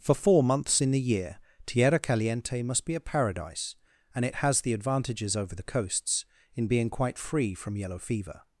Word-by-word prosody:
For 145 Hz, -, +4 dB
four 170 Hz, +4 st, +6 dB
months 135 Hz, +3 st, +4 dB
in 135 Hz, -, +3 dB
the 135 Hz, 0 st, +3 dB
year, 110 Hz, -8 st, -2 dB, 0.3 s
tierra 135 Hz, +7 st, +5 dB
caliente 120 Hz, 0 st, -1 dB
must 125 Hz, 0 st, 0 dB
be 165 Hz, -, -3 dB
a -, -, -3 dB
paradise, 135 Hz, -, -3 dB, 0.4 s
and 125 Hz, -1 st, 0 dB
it 130 Hz, -, -4 dB
has 140 Hz, -2 st, +3 dB
the 120 Hz, -, -1 dB
advantages 115 Hz, -2 st, -1 dB
over 100 Hz, -4 st, -4 dB
the 90 Hz, -, -10 dB
coasts, 100 Hz, -1 st, 0 dB, 0.3 s
in 115 Hz, -2 st, -1 dB
being 120 Hz, -1 st, +2 dB
quite 125 Hz, -1 st, -3 dB
free 135 Hz, -11 st, -1 dB
from 105 Hz, +3 st, -8 dB
yellow 95 Hz, -3 st, -7 dB
fever. 105 Hz, +1 st, -6 dB
120 Hz, 190 wpm, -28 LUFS, 105-135 Hz, 0.4 s, four